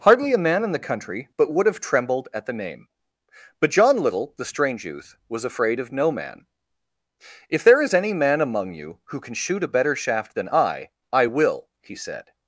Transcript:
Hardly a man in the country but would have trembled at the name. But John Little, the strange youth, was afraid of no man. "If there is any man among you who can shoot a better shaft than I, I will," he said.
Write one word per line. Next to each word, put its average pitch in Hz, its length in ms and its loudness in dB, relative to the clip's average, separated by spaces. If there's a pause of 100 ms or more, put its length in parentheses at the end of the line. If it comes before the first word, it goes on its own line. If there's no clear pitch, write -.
Hardly 254 320 6
a 233 60 2
man 175 240 2
in 214 80 -4
the 156 80 -4
country 104 580 -6
but 151 160 2
would 196 140 2
have 208 120 0
trembled 127 540 -2
at 107 140 -8
the 127 60 -6
name. 87 340 -10 (720)
But 156 100 2
John 247 280 4
Little, 123 400 -2
the 127 80 -8
strange 131 380 -4
youth, 76 320 -12 (140)
was 113 160 -6
afraid 120 340 -2
of 120 120 -10
no 139 200 0
man. 78 360 -10 (1000)
"If 160 140 -4
there 262 200 8
is 254 100 -2
any 196 180 0
man 147 300 2
among 107 320 -2
you 78 320 -14
who 143 140 -10
can 120 160 -12
shoot 180 280 -4
a 156 40 -4
better 135 280 0
shaft - 380 -4
than 95 160 -6
I, 95 440 0 (200)
I 127 140 4
will," 117 440 0 (140)
he 104 140 -16
said. - 340 -12 (160)